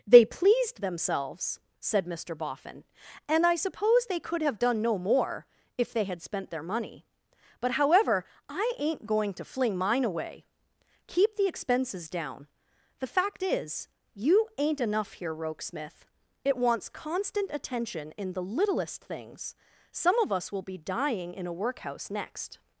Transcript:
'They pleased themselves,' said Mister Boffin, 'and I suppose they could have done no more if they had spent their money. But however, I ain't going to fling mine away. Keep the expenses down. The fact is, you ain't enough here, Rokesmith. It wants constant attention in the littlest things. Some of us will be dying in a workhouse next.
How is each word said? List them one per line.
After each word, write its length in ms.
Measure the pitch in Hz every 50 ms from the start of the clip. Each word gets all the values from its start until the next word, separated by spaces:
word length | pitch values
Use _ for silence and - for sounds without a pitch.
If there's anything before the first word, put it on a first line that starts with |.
| _
'They 180 | 208 233 240 220
pleased 560 | 233 - - 339 392 453 523 508 - - -
themselves,' 760 | 196 190 180 165 - - 170 143 139 135 165 185 - - - - _ _ _ _
said 260 | - - - 202 175
Mister 260 | 175 170 160 - - 165
Boffin, 500 | 151 160 143 131 - - - - 139 - _ _ _ - - - - _
'and 180 | - 311 320 339
I 100 | 349 349
suppose 500 | 330 - 381 - - 403 440 466 494 480
they 140 | - 370 339
could 220 | - - 349 330
have 180 | 311 302 233 190
done 220 | 233 247 233 214
no 160 | 214 233 220
more 480 | 180 175 185 240 277 175 120 113 104 - _ _ _ _ _ _
if 160 | - 240 - -
they 120 | 233 202
had 160 | 196 208 170
spent 280 | - - - 196 190 -
their 140 | 170 151 156
money. 420 | 170 196 240 214 120 87 - _ _ _ _ _ _ _ _ _ - _ _
But 120 | - 254
however, 540 | 247 254 294 285 320 - - 262 208 185 - - - - _ -
I 240 | 277 330 415 494 466
ain't 280 | - 294 311 320 - -
going 280 | 208 214 214 214 202 190
to 100 | - 156
fling 320 | - - 262 262 233 196
mine 260 | 180 185 196 233 269 262
away. 420 | 208 165 165 135 87 71 - _ _ _ _ _ _ _ _ _ _ _ _ _
Keep 280 | - - 349 381 427 -
the 120 | - 392
expenses 600 | 392 - - - - 247 254 262 - - 180 165 -
down. 380 | - 170 156 139 117 - 147 _ _ _ _ _ _ _ _ _ _ _
The 80 | 262
fact 360 | - - 370 359 403 _ - 359
is, 440 | 381 294 180 147 156 - - - _ _ _ _ _ _
you 340 | 196 208 277 359 427 440 - _
ain't 240 | - 294 302 311 285
enough 320 | 254 214 208 214 202 - -
here, 200 | - 180 165 160
Rokesmith. 720 | 156 160 160 156 - - - - 160 151 151 _ _ - _ _ _ _ _ _ _ _
It 140 | 277 269
wants 320 | - 247 240 233 214 - -
constant 600 | - - - 311 330 370 403 - - 415 392 370 -
attention 600 | 277 - - 262 240 240 - - 165 147 156 -
in 160 | - 202 185 175
the 100 | 185 180
littlest 600 | 190 214 269 403 415 359 - 170 - - - -
things. 520 | - 175 127 113 113 - - - - - _ _ _ _ _ _ _
Some 260 | - - - 339 403 466
of 120 | 403 220
us 200 | 208 180 - -
will 120 | 214 196 190
be 140 | - 185
dying 560 | 180 - - 185 214 269 294 240 185 175 175 -
in 120 | - 175
a 80 | 175 170
workhouse 560 | 170 196 240 254 - - 143 143 156 - -
next. 500 | 196 208 - - _ - - - - _ _ _ _ _